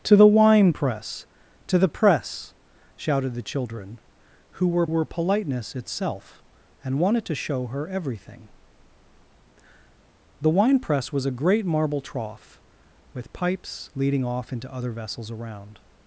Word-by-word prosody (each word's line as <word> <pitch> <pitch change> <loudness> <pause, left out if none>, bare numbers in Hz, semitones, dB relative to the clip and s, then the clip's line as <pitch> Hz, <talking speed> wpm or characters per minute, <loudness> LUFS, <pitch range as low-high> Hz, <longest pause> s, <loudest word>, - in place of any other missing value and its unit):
"To 210 - +9
the 210 +1 +11
wine 215 -3 +7
press! 125 -8 -4 0.4
to 180 - +3
the 190 -1 +4
press!" 185 - +1 0.4
shouted 135 -4 -1
the 120 - -6
children, 115 -5 -7 0.5
who 180 0 0
were 170 -1 +1
were 160 -1 -1
politeness 170 - -2
itself 125 - -6 0.4
and 135 +2 -2
wanted 210 +5 +2
to 160 - -3
show 130 -3 -3
her 140 +6 -6
everything. 140 - -8 1.9
The 155 - +4
wine 230 +10 +4
press 145 - -2
was 140 -2 -2
a 135 - 0
great 185 - +1
marble 155 -4 0
trough 110 -5 -10 0.5
with 125 0 -11
pipes 180 +1 -5
leading 135 -1 0
off 125 0 -5
into 130 +2 -8
other 125 -1 -5
vessels 110 0 -8
around. 110 -2 -12
140 Hz, 140 wpm, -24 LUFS, 125-180 Hz, 1.9 s, the